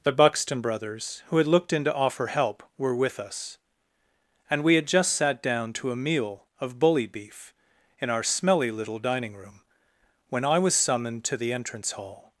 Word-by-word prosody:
The 145 - +3
Buxton 145 -2 +4
brothers, 110 -1 -6
who 165 - 0
had 160 - +5
looked 175 +4 +3
in 155 -3 +1
to 150 - +1
offer 135 -2 0
help, - - -1
were 130 -2 -2
with 130 +1 -1
us, - - -9 0.9
and 150 0 0
we 165 +1 +7
had 160 -2 +4
just 185 +3 +4
sat 145 -8 +1
down 115 -3 -2
to 130 +3 -4
a - - -4
meal 125 -7 -2
of 125 -2 -8
bully 160 -5 +4
beef, 105 -1 -15 0.5
in 135 - -2
our 115 -1 -1
smelly 180 -8 +3
little 110 0 -7
dining 125 -2 -3
room, 100 +1 -20 0.7
when 125 -1 -3
I 150 +4 +4
was 180 0 +3
summoned 115 -3 +2
to - - 0
the 120 +1 -3
entrance 120 -4 -5
hall. 100 -1 -14
125 Hz, 190 wpm, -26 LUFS, 115-150 Hz, 0.9 s, we